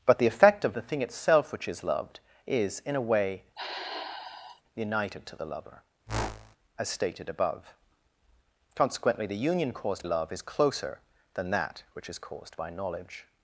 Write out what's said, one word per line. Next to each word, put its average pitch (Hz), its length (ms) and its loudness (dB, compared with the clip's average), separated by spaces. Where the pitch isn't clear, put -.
But 123 140 8
the 120 80 6
effect 202 380 8
of 110 120 0
the 117 60 -4
thing 143 200 -4
itself 147 520 4
which - 140 -8
is 87 160 -6
loved, - 360 -2
is, 107 380 0
in 143 100 -4
a 139 60 0
way, 101 420 2
united 107 520 -4
to - 80 -16
the 78 100 -8
lover, 76 380 -10
as 107 100 -4
stated 90 400 -4
above. - 460 -2
Consequently 120 520 2
the 101 160 -4
union 156 300 0
caused 98 320 -4
love 82 280 -2
is 92 100 -8
closer - 580 0
than 92 160 -4
that 95 320 -2
which - 160 -12
is 87 100 -12
caused - 380 -14
by 82 140 -6
knowledge. 90 560 -8